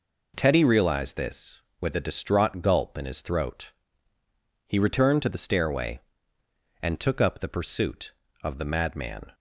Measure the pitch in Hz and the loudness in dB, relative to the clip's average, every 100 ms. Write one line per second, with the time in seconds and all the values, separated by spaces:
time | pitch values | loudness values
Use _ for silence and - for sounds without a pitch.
0 | _ _ _ - 135 160 147 110 90 71 | _ _ _ 0 4 6 6 6 4 0
1 | 67 - 62 - - - _ _ - 85 | -4 -4 -6 -6 -8 -10 _ _ -4 -2
2 | 73 - - 101 107 90 98 87 55 - | -4 -6 0 2 2 0 2 2 0 -8
3 | 67 - - 85 65 - - _ _ _ | -8 -8 -4 -2 -2 -8 -20 _ _ _
4 | _ _ _ _ _ _ _ 101 101 - | _ _ _ _ _ _ _ 2 2 4
5 | 131 147 120 90 - 95 80 69 58 58 | 4 4 0 -4 -2 0 0 -2 -6 -8
6 | _ _ _ _ _ _ _ _ 85 82 | _ _ _ _ _ _ _ _ -4 -2
7 | - - 101 - 80 87 82 - 98 - | -2 2 0 0 -6 -6 -4 -2 -2 -4
8 | - _ _ _ 78 67 73 80 82 - | -14 _ _ _ -8 -6 -4 -2 -2 -4
9 | 60 52 - _ | -10 -10 -16 _